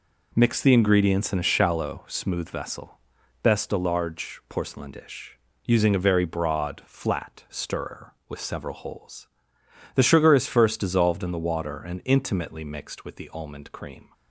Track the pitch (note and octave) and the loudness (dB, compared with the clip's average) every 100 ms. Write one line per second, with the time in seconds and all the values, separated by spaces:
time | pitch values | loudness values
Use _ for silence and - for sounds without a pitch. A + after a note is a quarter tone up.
0 | _ _ _ - A#2+ - C#3 B2 G#2 G#2 | _ _ _ 2 2 4 4 6 6 4
1 | G2+ F#2+ - F#2 F2 - F#2 E2 D2 C#2 | 4 2 0 -4 -2 0 0 0 -4 -8
2 | - - - F2 D#2+ D2 C2+ - - _ | -10 -8 -4 -4 -4 -8 -8 -10 -14 _
3 | _ _ _ _ A#2 G#2+ - F#2+ F#2 F2 | _ _ _ _ 2 2 0 -2 0 -2
4 | E2+ D#2+ - - _ - D#2 - C#2+ - | -2 -6 -14 -14 _ -6 -6 -10 -12 -14
5 | - - - _ _ _ - A#2 G#2 F#2+ | -16 -18 -18 _ _ _ 0 4 4 4
6 | F#2+ F#2 F2 E2+ E2 D#2 D2 C2+ - - | 4 2 0 -2 -2 -2 -4 -8 -18 -6
7 | A2 D#2 - - _ - - E2 C#2+ - | -4 -4 -6 -20 _ -14 -6 -6 -6 -12
8 | - _ _ - - E2 C#2+ C#2 - - | -20 _ _ -12 -8 -6 -8 -8 -12 -12
9 | - - _ _ _ _ _ - - - | -18 -20 _ _ _ _ _ -20 -4 0
10 | B2+ D#3+ D#3 C#3 - A#2+ A2 - F#2+ F2+ | 6 6 8 6 4 4 4 2 -2 2
11 | F2 F#2 F2 E2+ E2 D#2+ D2 D2 F2 F2+ | 2 0 -4 -4 -4 -4 -6 -10 -10 -10
12 | - C3+ C3+ F#2+ E2 D#2+ D2+ D2 - - | 0 0 2 -4 -4 -10 -10 -10 -12 -14
13 | - - D2+ D#2+ D2+ C#2+ C#2+ - D2+ C2+ | -14 -14 -14 -12 -12 -12 -16 -14 -14 -14
14 | - _ _ | -20 _ _